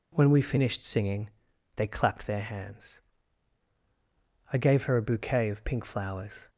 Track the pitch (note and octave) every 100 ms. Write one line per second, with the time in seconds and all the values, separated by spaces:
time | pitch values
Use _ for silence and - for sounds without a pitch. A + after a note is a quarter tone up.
0 | _ - C#3+ C#3+ C3+ - B2+ - - A#2
1 | G2+ G2+ G#2+ _ _ _ _ - G#2+ -
2 | A2+ - - G#2 G#2 G2+ F#2+ G2 - -
3 | _ _ _ _ _ _ _ _ _ _
4 | _ _ _ _ _ C3 C3+ C#3 - B2
5 | A2+ A2+ - B2+ A2 G2+ - B2 - -
6 | G2 F#2+ G2 - -